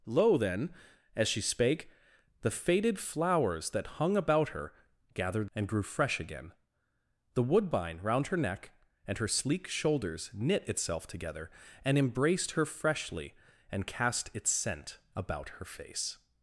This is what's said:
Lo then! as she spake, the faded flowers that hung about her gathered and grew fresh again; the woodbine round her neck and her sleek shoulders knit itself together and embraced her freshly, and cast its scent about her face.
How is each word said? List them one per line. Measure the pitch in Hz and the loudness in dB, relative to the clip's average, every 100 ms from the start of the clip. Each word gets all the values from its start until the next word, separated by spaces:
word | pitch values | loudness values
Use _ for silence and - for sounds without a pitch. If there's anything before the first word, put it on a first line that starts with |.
| - | 2
Lo | 123 226 | 4 6
then! | 156 101 92 156 - - _ _ | 6 4 0 -4 -8 -20 _ _
as | - 107 | 0 2
she | 110 | 2
spake, | - - 120 160 - - _ _ _ _ | -2 2 4 4 -4 -20 _ _ _ _
the | - | -2
faded | - - 180 226 190 | 0 2 4 4 0
flowers | - 151 170 175 107 82 - | -4 0 2 4 4 0 -2
that | 104 - - | -4 -4 -2
hung | 160 202 | 2 2
about | - 156 151 | 4 4 2
her | - 73 - _ _ _ | -4 -10 -14 _ _ _
gathered | - 92 107 104 | -4 -2 0 -2
and | 107 101 | -2 0
grew | 107 | 0
fresh | 98 - 139 - | 0 0 0 0
again; | 80 71 67 _ _ _ _ _ _ _ _ | -6 -10 -12 _ _ _ _ _ _ _ _
the | - | -2
woodbine | 120 190 190 113 85 85 | 2 2 2 -2 -2 -4
round | 101 123 143 | 0 0 0
her | 180 | 0
neck | 117 92 - _ _ _ - | 0 -2 -10 _ _ _ -6
and | 98 | -2
her | 107 | 0
sleek | - 131 175 - | 0 0 -2 -2
shoulders | - 160 151 95 82 - | 0 2 2 0 -4 -10
knit | 101 127 202 - | -2 0 0 0
itself | 85 - 82 - | -4 -2 -4 -6
together | 82 85 78 80 - - - | -8 -8 -8 -12 -16 -20 -6
and | 131 143 | 2 4
embraced | 135 120 151 185 - | 2 2 2 2 0
her | - | 0
freshly, | 151 - 156 151 - 85 69 - - _ - | -2 0 -2 -2 -4 -6 -8 -12 -20 _ -6
and | 98 - | -4 -4
cast | - 120 - - | 0 0 0 -4
its | 110 - | -4 -2
scent | - 113 78 - - _ - | 0 -2 -6 -10 -16 _ -8
about | 90 76 69 - | -4 -6 -6 -12
her | |
face. | - - 71 - - - _ _ | -12 -12 -10 -6 -6 -8 _ _